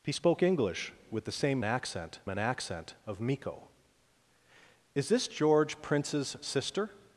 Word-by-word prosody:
He 150 - -2
spoke 170 +4 +3
English 180 +1 +2 0.2
with 110 0 -4
the - - -5
same 135 -3 +1
accent 100 -7 -3
and 95 +1 -4
accent 125 +4 -3
of 105 -2 -8
Miko. 130 +4 -4 1.3
"Is 140 -1 0
this 240 +3 +4
George 155 -6 +4
Prince's 145 -2 0
sister?" 145 - -1
145 Hz, 135 wpm, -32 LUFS, 125-155 Hz, 1.3 s, this